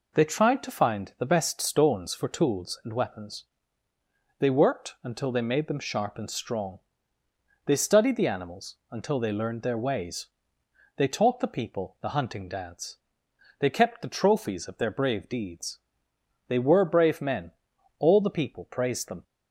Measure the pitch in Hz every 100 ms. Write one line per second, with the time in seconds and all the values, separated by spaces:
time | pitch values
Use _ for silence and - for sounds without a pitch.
0 | _ - 156 - 220 277 - - 127 104
1 | 98 _ 127 170 - - - - 151 104
2 | 87 - 139 - 151 95 90 - 117 113
3 | 113 - 104 - _ _ _ _ _ _
4 | _ _ _ _ 139 131 202 - - -
5 | 127 117 131 123 117 135 156 147 - 113
6 | 101 - 104 - - 117 95 92 _ _
7 | _ _ _ _ _ _ - 143 - 208
8 | 240 240 156 95 87 90 - - _ 117
9 | - 139 113 104 113 117 123 117 117 110
10 | 87 - - _ _ _ _ _ _ -
11 | 139 - - - - - 110 - 92 _
12 | 107 147 120 104 92 95 90 87 - -
13 | _ _ _ _ _ _ 143 - 233 -
14 | - - 190 214 - 92 - - 113 -
15 | 135 107 - 123 98 85 - - _ _
16 | _ _ _ _ _ 123 127 180 180 170
17 | 165 151 139 117 87 _ _ _ _ _
18 | 151 208 202 - 131 - 87 - 127 113
19 | - 90 _ _ _